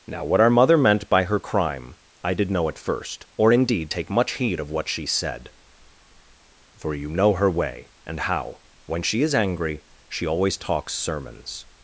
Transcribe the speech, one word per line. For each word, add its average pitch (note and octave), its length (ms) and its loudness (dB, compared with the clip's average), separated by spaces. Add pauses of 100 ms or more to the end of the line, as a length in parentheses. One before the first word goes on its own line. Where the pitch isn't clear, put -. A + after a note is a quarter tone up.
"Now, E2+ 180 -8
what F2+ 160 4
our A#2 80 8
mother C3 280 6
meant G#2+ 320 4
by F#2+ 140 6
her G2 160 0
crime C#2+ 560 -2 (280)
I F2+ 100 -2
did F#2+ 180 0
know F2 180 2
at D2+ 80 -8
first, - 600 -6
or A2+ 160 6
indeed A#2+ 400 2
take E2+ 220 -6
much A#2 220 0
heed G2 280 -2
of D2 100 -8
what D#2 180 -4
she D2+ 180 -8
said; B1+ 440 -6 (1300)
for D#2 180 -6
you D2 140 -8
know F#2+ 260 2
her F#2+ 160 2
way, C2+ 400 -4 (140)
and D#2+ 160 -10
how, D2 380 -4 (280)
when F2+ 160 -4
she A2+ 200 -2
is D3+ 120 0
angry, E2 480 -2 (260)
she - 180 -6
always F2+ 300 0
talks - 360 -4
sermons. C2+ 720 -10 (180)